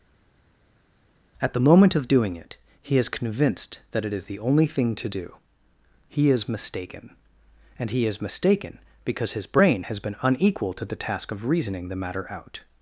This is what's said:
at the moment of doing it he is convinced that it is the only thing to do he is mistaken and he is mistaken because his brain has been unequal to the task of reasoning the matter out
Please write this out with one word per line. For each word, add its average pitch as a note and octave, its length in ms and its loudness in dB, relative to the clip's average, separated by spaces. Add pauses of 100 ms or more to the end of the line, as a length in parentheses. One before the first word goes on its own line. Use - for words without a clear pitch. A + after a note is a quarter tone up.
(1400)
at C3+ 120 -2
the B2+ 60 0
moment F3 360 8
of C3 120 0
doing A2 280 2
it - 200 -16 (260)
he C#3 160 0
is A#2+ 120 2
convinced A#2 680 -2 (120)
that G#2+ 140 -2
it G2+ 80 -4
is F#2+ 120 -6
the G2+ 140 -10
only D3 280 2
thing A#2 280 -2
to - 140 -8
do F#2+ 260 -8 (720)
he D3 220 2
is B2 180 2
mistaken F#2 680 -8 (640)
and A2+ 120 -4
he A#2 160 0
is G#2+ 160 -2
mistaken - 580 -2 (240)
because A#2 300 -4
his G#2 120 -6
brain C#3+ 380 4
has G2+ 180 -6
been G2+ 220 -6
unequal C3 540 0
to - 100 -8
the - 100 -8
task - 360 -8
of G#2 140 -8
reasoning A2 440 -2
the F#2 60 -6
matter F#2 360 -6
out - 320 -14 (180)